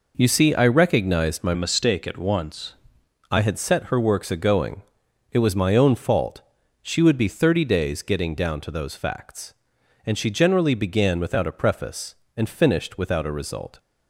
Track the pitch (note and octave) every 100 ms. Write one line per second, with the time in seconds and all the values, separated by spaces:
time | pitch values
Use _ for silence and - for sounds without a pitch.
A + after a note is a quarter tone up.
0 | _ - B2+ - D#3 - A#2+ B2+ F3 A#2+
1 | F#2 E2+ D#2+ - F#2+ F2 F2 - B2 F#2
2 | - E2+ F2+ G2+ D#2 - - _ - _
3 | _ _ _ - G#2+ F2+ - F3 - B2+
4 | A2+ G2 - F2 G#2 G2+ A#1+ G2 _ _
5 | _ _ _ B2 A2+ G2 F#2 A2 C#3 A#2
6 | - G2+ A#1+ - _ _ _ _ - -
7 | E3 C3+ G#2 - D#3+ E3+ C#3+ F2+ C#2+ -
8 | - F#2 E2+ D#2 E2+ D2+ - D#2 C#2 -
9 | D#2 - - - - _ _ _ _ _
10 | - G#2+ A#2 G#2 E3+ F#3 D#3+ A#2 G2+ G#2+
11 | G2 F2 E2+ A#2+ E2+ - A2+ - A1+ -
12 | - _ _ - A2+ - D#3 E2 - -
13 | F#2 E2+ D2+ D2 C#2 G1+ G1+ - _ _